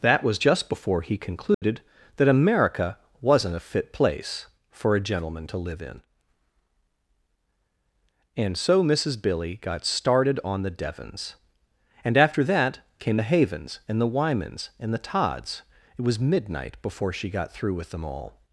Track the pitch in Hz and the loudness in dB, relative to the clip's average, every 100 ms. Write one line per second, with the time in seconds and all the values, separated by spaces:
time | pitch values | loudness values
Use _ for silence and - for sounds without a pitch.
0 | 117 131 127 104 139 180 - 110 - 90 | 4 4 2 4 4 2 0 -6 -2 -2
1 | - 107 - 87 - - 104 113 _ _ | -2 -6 -4 -8 0 2 2 -2 _ _
2 | - - 139 135 170 226 110 - 87 104 | -20 2 4 6 6 4 2 2 -4 -6
3 | _ _ 117 143 92 85 - 98 - - | _ _ 4 4 4 -6 -2 -4 -4 0
4 | 127 71 - - - _ _ - 110 104 | 0 0 -10 -14 -16 _ _ -4 0 0
5 | 98 95 82 80 80 92 87 82 67 - | 0 -4 -4 -8 -8 -8 -6 -8 -12 -14
6 | _ _ _ _ _ _ _ _ _ _ | _ _ _ _ _ _ _ _ _ _
7 | _ _ _ _ _ _ _ _ _ _ | _ _ _ _ _ _ _ _ _ _
8 | _ _ _ - 104 90 - 190 165 147 | _ _ _ -4 -2 0 4 4 4 2
9 | 156 120 101 85 85 87 90 85 - - | 0 -2 -2 -2 -4 -8 -8 -6 -4 -2
10 | 135 127 135 135 95 98 95 85 73 - | 2 4 4 0 -2 -2 -4 -6 -8 -8
11 | 60 98 - - _ _ _ _ _ _ | -14 -12 -16 -16 _ _ _ _ _ _
12 | 120 123 151 - 135 190 131 - _ _ | 0 4 6 4 2 2 2 -2 _ _
13 | - 110 110 170 120 80 78 - - 113 | 0 0 2 4 2 0 -10 -16 -4 0
14 | 117 127 156 120 - - - _ 110 113 | 0 0 0 -2 -4 -10 -16 _ -4 -4
15 | - 196 110 64 - - _ _ _ - | -4 -4 -2 -6 -10 -16 _ _ _ -4
16 | 123 110 131 180 104 76 62 - 104 - | -2 0 0 0 -2 -8 -8 -8 -8 -4
17 | 98 - 98 98 82 - 107 90 80 85 | -4 -4 -6 -4 -6 -4 -4 -4 -6 -8
18 | 78 69 53 _ _ | -8 -10 -12 _ _